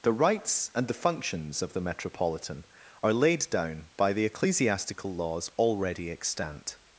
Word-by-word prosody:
The 115 - +5
rights 210 - +3
and 120 +1 0
the 120 - -2
functions 95 - -1
of - - -5
the 95 - -2
Metropolitan 85 -2 -4 0.4
are 110 - +5
laid 155 +8 +4
down 80 -1 -3
by 100 0 +4
the 110 +1 +2
ecclesiastical 110 - +1
laws 85 0 -4
already 95 -7 +1
extant. 75 -4 -4
100 Hz, 145 wpm, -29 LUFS, 85-120 Hz, 0.4 s, The